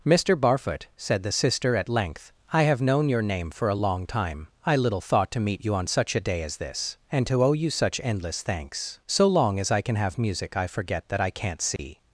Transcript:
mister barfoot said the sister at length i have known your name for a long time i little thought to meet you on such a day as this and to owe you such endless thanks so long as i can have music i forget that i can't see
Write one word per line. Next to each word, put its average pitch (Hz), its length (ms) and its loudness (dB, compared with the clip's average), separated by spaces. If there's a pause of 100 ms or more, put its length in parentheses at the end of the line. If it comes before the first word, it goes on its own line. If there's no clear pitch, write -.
mister 175 320 4
barfoot 117 520 0 (100)
said 104 240 -2
the 101 100 -4
sister 123 440 0
at 95 120 -2
length 110 440 -4 (200)
i 160 120 4
have 147 180 2
known 139 260 2
your 120 140 0
name 92 300 -2
for 110 180 -2
a 101 120 0
long 92 260 0
time 80 420 -4 (160)
i 160 100 2
little 120 280 2
thought 101 300 2
to 113 120 0
meet 101 180 -2
you 107 120 0
on 92 140 0
such - 280 0
a 104 60 0
day 92 200 -2
as 76 140 -6
this - 400 -8 (160)
and 135 140 2
to 127 180 4
owe 139 80 6
you 156 180 0
such - 320 0
endless 92 400 -4
thanks - 640 -6
so - 220 4
long 120 320 4
as 98 100 -2
i 104 120 2
can 113 140 0
have 101 220 0
music 101 380 -2
i 90 120 0
forget 92 420 -4
that 98 100 -2
i 95 100 0
can't 87 300 -6
see - 400 -6 (140)